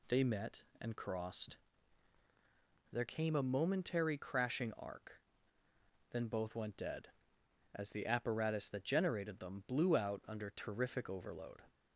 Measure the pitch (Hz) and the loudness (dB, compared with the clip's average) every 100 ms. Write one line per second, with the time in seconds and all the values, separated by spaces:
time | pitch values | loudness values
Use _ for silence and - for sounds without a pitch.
0 | - 131 131 104 110 - - - 117 107 | 4 4 4 2 -2 -8 -18 -8 -6 -4
1 | - 92 90 - - - _ _ _ _ | -4 -2 -2 -4 -8 -12 _ _ _ _
2 | _ _ _ _ _ _ _ _ _ 113 | _ _ _ _ _ _ _ _ _ -2
3 | 120 - 160 156 131 131 170 190 180 170 | 0 0 2 2 4 4 4 2 0 2
4 | 160 143 - 131 123 - 117 - - - | 2 0 0 0 2 0 -2 -4 -8 -10
5 | - - _ _ _ _ _ _ _ _ | -14 -20 _ _ _ _ _ _ _ _
6 | _ 120 117 113 110 113 107 - 85 69 | _ -2 0 0 0 -2 -4 -2 -4 -4
7 | - _ _ _ _ _ _ - 104 107 | -10 _ _ _ _ _ _ -6 -4 -2
8 | 101 120 120 110 110 107 - 101 - 143 | 0 0 2 2 2 2 -2 -4 2 2
9 | 185 107 98 98 92 98 - 131 180 143 | 4 0 -4 -6 -6 -8 -2 2 6 4
10 | 101 101 - 107 104 - - 104 123 - | 4 -2 -6 -6 -4 -4 -4 0 0 0
11 | 113 95 101 82 78 50 - _ _ | -4 -6 -4 -8 -8 -12 -18 _ _